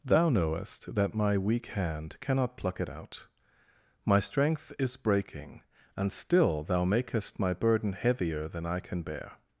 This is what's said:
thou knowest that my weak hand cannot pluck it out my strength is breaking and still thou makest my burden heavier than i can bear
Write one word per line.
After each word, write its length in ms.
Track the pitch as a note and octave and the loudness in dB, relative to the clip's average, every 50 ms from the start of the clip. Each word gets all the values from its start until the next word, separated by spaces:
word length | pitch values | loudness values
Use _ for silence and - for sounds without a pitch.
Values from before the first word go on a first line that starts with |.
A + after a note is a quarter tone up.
| - | 4
thou 260 | C3+ C#3+ D#3 F3 E3 | 4 4 4 6 4
knowest 640 | C3 G2 E2 D#2+ D#2 F2 F#2+ - - - - - A#2 | 4 4 2 2 0 -2 -6 -8 -12 -12 -12 -4 0
that 180 | G#2+ G2+ F#2 - | 0 0 0 2
my 240 | G#2+ G#2+ G2+ G2+ | 0 2 2 2
weak 300 | G2 F#2+ G#2 A#2 A#2+ - | 2 2 2 0 0 -2
hand 520 | - - G#2 F2+ E2 D#2 D#2 D#2 E2+ - - | -4 -2 -2 -2 0 -2 -4 -8 -10 -12 -8
cannot 360 | - - C3+ C3+ B2+ B2 - | -4 -2 0 0 0 -2 -4
pluck 220 | - - F#2 F2+ - | -4 -4 -4 -2 -2
it 100 | F2+ D#2+ | -6 -6
out 380 | C#2+ D2+ - - - - - _ _ _ _ _ _ _ _ _ _ _ _ _ _ _ _ | -6 -12 -12 -14 -14 -16 -16 _ _ _ _ _ _ _ _ _ _ _ _ _ _ _ _
my 160 | - G2+ G2+ | 4 4 4
strength 540 | G2+ - - C#3 C#3+ D#3 D#3+ - - - - - | 4 2 0 2 2 2 0 -2 -6 -16 -4 -4
is 180 | C3+ B2+ - | -2 -2 -4
breaking 680 | - _ A2 G2+ G2+ G2 - - D2 D2 D2 - - _ _ _ _ _ _ _ | -2 _ 2 2 2 2 -2 -12 -12 -12 -12 -16 -18 _ _ _ _ _ _ _
and 160 | - G2 G2 | -4 -2 -2
still 520 | - - - _ E3+ F#3 D#3 F#2 D#2 D2+ D2+ | -2 -4 -2 _ 4 4 4 4 2 0 0
thou 220 | F2+ F#2 F2+ F2+ | 0 0 2 2
makest 540 | F#2 G2+ A#2 B2+ - - A2 - - - - | 2 2 0 0 0 -4 -4 -4 -4 -4 -2
my 140 | G2+ F#2 F2+ | -2 -2 0
burden 400 | - A2+ A2+ A2+ G#2+ A2 G#2 F#2 | 2 2 2 2 2 0 -2 -4
heavier 540 | - - A#2+ B2+ - F2+ E2 D#2 D2+ D#2 | 0 0 0 0 2 -2 -2 -2 -4 -6
than 180 | E2 - E2+ E2 | -6 -6 -6 -4
i 140 | E2+ F2 F2+ | -4 -4 -4
can 240 | - - F#2 F2 D#2+ | -4 -4 -6 -6 -4
bear 300 | D#2+ D#2 C2+ - - - _ _ _ _ _ | -6 -8 -8 -10 -12 -14 _ _ _ _ _